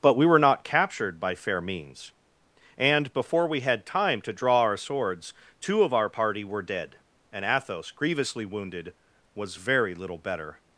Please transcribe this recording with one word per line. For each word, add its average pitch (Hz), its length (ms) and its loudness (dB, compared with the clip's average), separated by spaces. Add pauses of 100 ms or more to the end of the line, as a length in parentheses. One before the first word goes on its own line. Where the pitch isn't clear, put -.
But 135 140 6
we 143 100 4
were 165 140 8
not 143 240 6
captured 120 560 -2
by 92 160 -2
fair 92 260 -2
means; 85 500 -10 (680)
and 147 360 2
before 165 340 0
we 151 140 -2
had 120 240 0
time 180 380 0
to 110 100 -8
draw 123 280 2
our 104 160 2
swords, 98 560 -6 (260)
two 208 240 2
of 143 100 2
our 107 160 2
party 107 380 -2
were 101 180 -6
dead, 87 340 -8 (360)
and 98 120 -8
Athos, 104 460 -4
grievously 143 540 -4
wounded, 90 480 -10 (420)
was 101 220 -10
very 107 380 0
little 87 240 -10
better. 80 420 -10 (160)